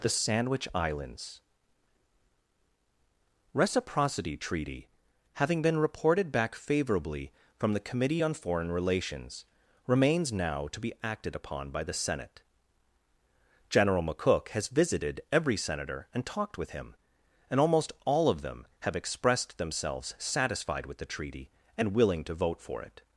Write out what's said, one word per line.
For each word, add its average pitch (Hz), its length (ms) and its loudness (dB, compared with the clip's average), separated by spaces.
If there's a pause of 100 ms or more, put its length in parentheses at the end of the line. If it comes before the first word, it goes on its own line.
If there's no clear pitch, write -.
The 117 80 0
Sandwich 120 640 0
Islands 73 680 -4 (2000)
Reciprocity 135 840 2
treaty, 69 500 -6 (460)
having 156 280 0
been 160 160 4
reported 160 540 2
back 113 240 0
favorably 87 800 0 (240)
from 107 160 2
the 104 80 0
Committee 139 420 0
on 156 120 0
Foreign 85 360 -2
Relations, 87 760 -2 (420)
remains 135 440 4
now 78 360 -2
to - 120 -10
be 113 220 -4
acted 107 320 -6
upon 69 380 -8
by 78 100 -2
the 82 120 -4
Senate. - 480 -6 (1300)
General 98 320 6
McCook 82 460 2
has - 180 -4
visited 104 540 0 (100)
every 147 240 2
Senator 71 580 -6
and 123 100 -2
talked - 360 -6
with 80 100 -4
him, 62 240 -12 (560)
and 131 100 4
almost 160 320 4 (140)
all 147 240 4
of 80 120 0
them 62 260 -10 (140)
have 92 140 -2
expressed - 640 -2
themselves 76 640 -4
satisfied 87 680 -2
with 69 120 -12
the - 80 -8
treaty 67 440 -10 (260)
and 104 200 0
willing 92 280 6
to 85 120 -6
vote 85 260 0
for 58 220 -6
it. - 180 -18 (140)